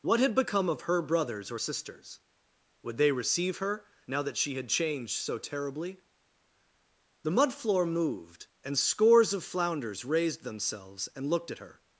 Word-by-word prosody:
What 230 - +3
had 270 +2 +4
become 205 -8 +2
of 160 - -2
her 175 0 +1
brothers 145 -11 -2
or - - -5
sisters? - - -6 0.6
Would 115 -1 -7
they 145 -1 +5
receive 175 +8 +1
her, 205 +2 -3 0.2
now 140 +2 -1
that 140 - -5
she 140 -2 +1
had 130 -2 -6
changed 140 - 0
so - - -3
terribly? 145 +6 -6 1.2
The 155 - -1
mud 265 - +4
floor 210 -10 +1
moved, 160 - -3 0.2
and 140 +1 -5
scores 225 - +7
of 195 -4 -3
flounders 150 - -3
raised 160 +3 0
themselves 100 -2 -5
and 135 +1 -5
looked 170 0 -1
at - - -8
her. - - -17
160 Hz, 165 wpm, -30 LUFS, 130-185 Hz, 1.2 s, scores